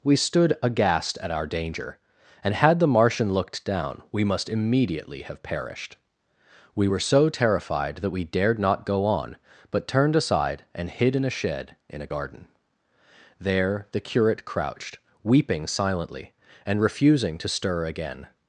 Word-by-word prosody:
We 145 Hz, 0 st, +6 dB
stood 165 Hz, +3 st, +3 dB
aghast 120 Hz, -4 st, +1 dB
at -, -, -7 dB
our 75 Hz, -, -3 dB
danger, 80 Hz, +1 st, -6 dB, 0.4 s
and 100 Hz, +1 st, 0 dB
had 155 Hz, +6 st, +6 dB
the 170 Hz, -, +5 dB
Martian 115 Hz, -4 st, +4 dB
looked 95 Hz, -1 st, -3 dB
down -, -, -4 dB
we 105 Hz, -, 0 dB
must 95 Hz, -3 st, -1 dB
immediately 110 Hz, -5 st, -1 dB
have -, -, -13 dB
perished. -, -, -7 dB, 0.8 s
We 100 Hz, -1 st, +1 dB
were 95 Hz, -1 st, +1 dB
so 145 Hz, +3 st, +5 dB
terrified 105 Hz, -, 0 dB
that 100 Hz, -1 st, -3 dB
we 90 Hz, -1 st, -4 dB
dared 100 Hz, +7 st, +1 dB
not 100 Hz, 0 st, +1 dB
go 100 Hz, 0 st, 0 dB
on, 105 Hz, 0 st, -1 dB, 0.4 s
but -, -, -2 dB
turned 140 Hz, +4 st, +3 dB
aside 160 Hz, -, +1 dB
and 85 Hz, 0 st, -6 dB
hid 125 Hz, +6 st, +1 dB
in 135 Hz, -, +1 dB
a 130 Hz, -, -1 dB
shed -, -, -5 dB
in -, -, -11 dB
a -, -, -11 dB
garden. -, -, -8 dB, 0.9 s
There 95 Hz, +2 st, 0 dB
the 105 Hz, -, -2 dB
curate 110 Hz, -3 st, +1 dB
crouched, -, -, -6 dB, 0.2 s
weeping 120 Hz, -, +3 dB
silently, 95 Hz, -1 st, -3 dB, 0.3 s
and 100 Hz, +1 st, 0 dB
refusing 110 Hz, -, +3 dB
to -, -, -5 dB
stir 90 Hz, -4 st, -1 dB
again. 80 Hz, -1 st, -8 dB
105 Hz, 160 wpm, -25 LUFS, 95-130 Hz, 0.9 s, We